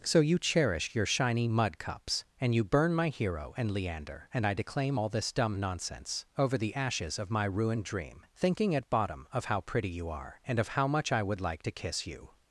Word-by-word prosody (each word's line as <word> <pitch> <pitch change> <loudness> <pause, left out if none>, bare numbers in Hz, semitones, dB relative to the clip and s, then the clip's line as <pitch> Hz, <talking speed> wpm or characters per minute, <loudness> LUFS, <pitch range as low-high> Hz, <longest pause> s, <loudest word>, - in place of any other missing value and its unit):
So 170 - +6
you 165 +3 +5
cherish 160 -10 +2
your - - +2
shiny 120 -1 +3
mud 115 -2 +2
cups, - - -3
and 120 -3 +2
you 115 - +5
burn 150 - +4
my 165 0 +3
'Hero 90 - -4
and 120 -4 -1
Leander': 85 -7 -6
and 105 - +1
I 100 - +1
declaim 140 +2 -1
all 110 -2 +1
this 110 -2 -1
dumb 105 -3 +1
nonsense, 95 -3 -4
over 135 -1 +3
the 110 -4 -2
ashes 125 - -1
of 105 +1 -6
my 105 -2 +2
ruined 110 +2 0
dream, - - -7
thinking 180 0 +2
at 135 - -1
bottom 85 -11 0
of - - -2
how - - +1
pretty 110 -5 -2
you 85 -1 -7
are, 70 -5 -10
and 125 -3 -1
of 115 - +2
how 135 -1 +2
much 150 +2 +1
I 110 - +3
would 100 -1 -2
like 85 -4 -4
to - - -3
kiss - - -4
you. - - -12
110 Hz, 220 wpm, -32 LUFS, 95-135 Hz, -, So